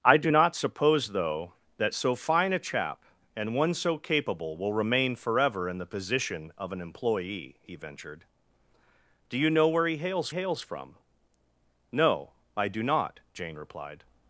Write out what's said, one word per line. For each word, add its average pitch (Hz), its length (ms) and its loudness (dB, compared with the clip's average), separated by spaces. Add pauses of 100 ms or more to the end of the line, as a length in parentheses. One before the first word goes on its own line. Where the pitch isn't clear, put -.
"I 131 140 10
do 156 140 2
not 160 260 6
suppose, 143 540 2
though, 85 440 -2 (240)
that 107 160 0
so 127 220 0
fine 175 380 0
a 180 60 -2
chap 85 440 -4 (320)
and 110 200 -4
one 165 180 2
so 170 240 -2
capable 82 600 -2
will 104 160 0
remain 120 420 2
forever 113 540 0
in 90 80 -6
the 87 80 -6
position 95 720 -4
of 95 140 -6
an 90 100 -6
employee," 92 800 -4
he 90 140 -16
ventured. 76 500 -14 (1040)
"Do 123 80 -6
you 156 120 2
know 156 180 6
where 165 200 2
he 160 100 -2
hails 180 320 -4
hails 175 320 -4
from?" 67 340 -12 (960)
"No, 120 400 2 (240)
I 101 120 0
do 110 140 -4
not," 131 380 -2 (120)
Jane 82 240 -8
replied. 76 480 -14 (240)